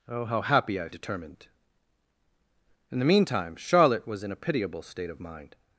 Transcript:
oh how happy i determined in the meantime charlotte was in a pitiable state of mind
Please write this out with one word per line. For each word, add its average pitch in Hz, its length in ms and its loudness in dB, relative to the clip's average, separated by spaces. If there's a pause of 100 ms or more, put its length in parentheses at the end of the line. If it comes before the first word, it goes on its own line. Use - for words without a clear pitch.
oh 120 180 -6
how 110 160 0
happy 113 400 2
i 82 80 -8
determined 85 580 -10 (1400)
in 127 80 -4
the 127 60 0
meantime 131 500 4
charlotte 131 500 4
was 104 200 -8
in 101 80 -6
a 95 40 -8
pitiable 98 460 -4
state 87 260 -10
of 82 140 -12
mind 80 340 -14 (240)